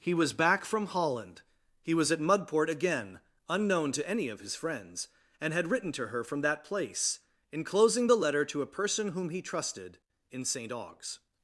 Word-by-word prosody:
He 175 0 0
was 165 -3 +3
back 170 +4 +4
from 215 -2 -1
Holland; 125 - -3 0.4
he 165 - -2
was 160 -1 +4
at 165 - +3
Mudport 155 -2 +3
again, 150 - -1 0.3
unknown 180 -5 +2
to 150 +6 -2
any 210 - -1
of 105 -4 -10
his 100 0 -5
friends, 95 - -6 0.3
and 155 +1 -2
had 175 0 +1
written 225 -9 -1
to 135 - -4
her 120 +1 -4
from 145 +4 -5
that 150 +1 +1
place, 200 +5 -1 0.3
enclosing 220 +10 +4
the 245 0 +8
letter 145 -6 +2
to 145 - -3
a 130 - -8
person 205 +1 0
whom 185 0 -4
he 180 +3 -5
trusted 90 - -5 0.3
in 130 0 -8
Saint 120 -4 -2
Ogg's. - - -9
160 Hz, 190 wpm, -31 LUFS, 140-185 Hz, 0.4 s, the